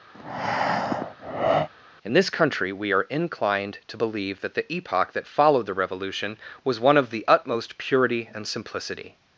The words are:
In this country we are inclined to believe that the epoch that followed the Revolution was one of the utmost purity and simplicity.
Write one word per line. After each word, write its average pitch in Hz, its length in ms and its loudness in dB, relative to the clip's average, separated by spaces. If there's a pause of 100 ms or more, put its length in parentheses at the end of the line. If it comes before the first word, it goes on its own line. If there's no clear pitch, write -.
(2000)
In 110 120 -4
this 185 160 4
country 98 420 0
we 98 220 0
are 98 80 4
inclined 104 760 -2 (100)
to - 80 -14
believe 107 440 -2
that - 160 -6
the - 180 -4
epoch 92 400 -2
that - 140 -6
followed 147 400 4
the 101 60 -4
Revolution 95 640 -4 (260)
was 120 160 0
one 139 180 6
of 123 140 4
the 110 160 -6
utmost 135 500 2
purity 120 560 0
and 107 140 -8
simplicity. - 680 -10 (220)